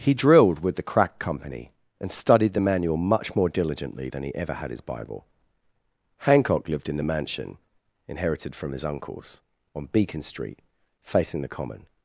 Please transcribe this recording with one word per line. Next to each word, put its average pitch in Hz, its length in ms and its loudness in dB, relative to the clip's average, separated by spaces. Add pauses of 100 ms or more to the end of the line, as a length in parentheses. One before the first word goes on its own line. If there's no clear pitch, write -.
He 139 140 2
drilled 120 480 6
with 90 140 -2
the 82 40 -4
crack - 380 0
company 69 540 -8 (260)
and 95 120 -6
studied 110 420 4
the 104 60 0
manual 92 380 2
much 95 400 0
more 90 140 2
diligently 71 580 -4
than 65 160 -8
he 69 140 -8
ever 82 180 -6
had 69 160 -8
his 60 100 -10
Bible. 57 460 -10 (960)
Hancock 139 500 4
lived 76 180 -4
in 73 100 -2
the 76 60 -2
mansion, 73 580 -4 (460)
inherited 78 480 -4
from 71 200 -8
his 67 100 -8
uncles, - 560 -10 (340)
on 73 120 -8
Beacon 95 360 0
Street, - 380 -10 (420)
facing 82 420 0
the 65 40 -6
Common. 58 380 -10 (180)